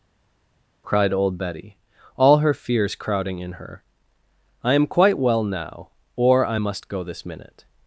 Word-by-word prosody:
cried 100 -2 +1
old 95 -1 0
Betty, 95 +2 -9 0.4
all 135 +3 +7
her 150 0 +2
fears 115 -7 -2
crowding 95 -3 -4
in 90 0 -9
her. - - -15 0.8
'I 125 - +2
am 145 +1 +3
quite 190 +3 +3
well 120 -4 +1
now, 95 -6 -7 0.3
or 130 +1 +4
I 115 -1 -3
must 105 -2 -5
go 95 -2 -5
this 85 -1 -11
minute. - - -14
105 Hz, 155 wpm, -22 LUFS, 95-130 Hz, 0.8 s, all